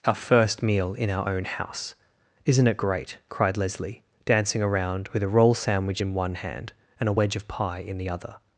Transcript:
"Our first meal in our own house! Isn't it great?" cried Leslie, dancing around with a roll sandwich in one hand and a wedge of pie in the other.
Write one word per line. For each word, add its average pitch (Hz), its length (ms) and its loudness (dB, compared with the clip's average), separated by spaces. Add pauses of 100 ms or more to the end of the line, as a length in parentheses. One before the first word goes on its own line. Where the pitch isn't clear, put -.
"Our 110 100 2
first - 480 4
meal 98 300 0
in 113 160 -2
our 98 200 -2
own 92 180 -2
house! - 500 -8 (500)
Isn't 131 220 4
it 113 100 2
great?" 95 420 -4 (100)
cried 98 280 0
Leslie, - 460 -6 (220)
dancing 107 380 2
around 95 460 -2
with 104 140 -2
a 98 60 -2
roll 113 260 6
sandwich 98 480 -2
in 98 140 -2
one 92 200 -2
hand 73 400 -10 (260)
and 110 80 0
a 104 60 2
wedge 104 240 2
of 101 100 -8
pie 90 320 -4
in 92 200 -8
the 92 120 -4
other. - 260 -8 (220)